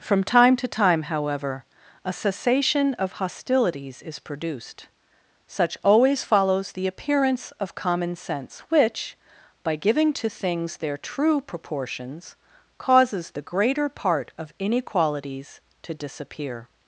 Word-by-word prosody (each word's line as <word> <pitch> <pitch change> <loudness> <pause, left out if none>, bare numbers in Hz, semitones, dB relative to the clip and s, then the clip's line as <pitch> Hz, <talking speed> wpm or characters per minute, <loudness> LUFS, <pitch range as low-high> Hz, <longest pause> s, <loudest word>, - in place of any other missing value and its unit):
"From 200 -2 +2
time 245 +4 +7
to 250 0 -3
time, 185 -9 +3
however, 145 -3 -3 0.4
a 185 - -3
cessation 260 +8 +1
of 190 -5 -3
hostilities 180 - -2
is 150 -3 -10
produced; 145 -3 -8 0.6
such 170 -1 -1
always 255 +7 +6
follows 195 -2 +2
the 185 0 -4
appearance 265 +5 0
of 195 -4 -5
common 175 -1 -1
sense 145 -6 -8
which, 290 -8 +2 0.5
by 160 -1 0
giving 245 - +3
to 230 -5 -2
things 170 -4 -4
their 145 -3 -4
true 295 - 0
proportions, 150 - -8 0.4
causes 255 -9 +4
the 145 - -7
greater 250 - 0
part 175 - -1
of 155 -2 -10
inequalities 155 - -2 0.2
to 165 - -7
disappear. 140 -4 -9
185 Hz, 125 wpm, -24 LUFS, 150-245 Hz, 0.6 s, time